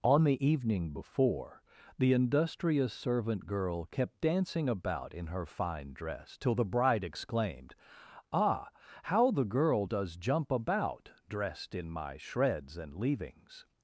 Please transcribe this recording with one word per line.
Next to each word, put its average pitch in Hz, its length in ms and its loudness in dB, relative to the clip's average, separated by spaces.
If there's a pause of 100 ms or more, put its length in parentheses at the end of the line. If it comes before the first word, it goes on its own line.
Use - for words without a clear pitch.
On 143 200 6
the 139 200 4
evening 117 480 2
before, 78 680 0 (380)
the 131 140 6
industrious 139 800 2
servant 113 540 -2
girl 90 400 -2
kept - 360 -4
dancing 165 460 0
about 90 460 -2
in 85 140 -6
her 87 180 -4
fine 80 480 -4
dress, 78 440 -8
till 120 180 0
the 113 100 2
bride 120 380 2
exclaimed: 87 720 -4 (580)
"Ah! 190 360 0 (340)
how 233 260 4
the 151 160 2
girl 117 400 2
does 95 320 -2
jump 131 360 0
about, 123 600 -2 (160)
Dressed 101 480 -4
in 85 140 -4
my 78 260 -6
shreds 82 640 -2
and 78 160 -8
leavings!" 98 720 -6 (180)